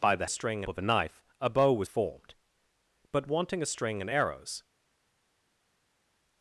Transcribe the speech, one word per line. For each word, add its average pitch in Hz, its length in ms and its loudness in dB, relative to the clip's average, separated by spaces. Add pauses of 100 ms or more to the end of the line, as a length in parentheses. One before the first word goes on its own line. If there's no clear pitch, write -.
By 101 160 4
the 90 120 -2
string 110 380 -4
of 92 100 -8
a 92 40 -6
knife, 101 420 0 (160)
a 123 100 0
bow 135 240 6
was 98 160 0
formed - 500 -4 (760)
but 139 160 -2
wanting 170 360 -2
a 135 40 -2
string 110 340 -4
and 98 100 -6
arrows. 90 540 -2 (1800)